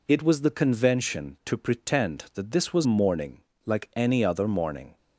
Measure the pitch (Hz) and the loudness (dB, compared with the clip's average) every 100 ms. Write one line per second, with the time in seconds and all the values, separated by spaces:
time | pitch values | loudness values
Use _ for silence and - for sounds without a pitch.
0 | - 147 156 151 147 - 139 113 127 127 | 2 2 4 2 0 2 0 4 2 2
1 | - - 71 - - 113 - 120 - 147 | -2 -6 -10 -14 -6 -4 -2 -4 0 0
2 | 98 73 - - 101 170 - 175 139 104 | 0 -4 -12 -12 -4 -2 0 0 2 2
3 | 101 85 71 62 _ _ - 107 - 117 | 2 0 -6 -12 _ _ -4 -4 -4 -4
4 | 120 127 101 85 104 98 80 69 65 _ | 0 2 0 0 -2 -2 -4 -6 -14 _
5 | _ | _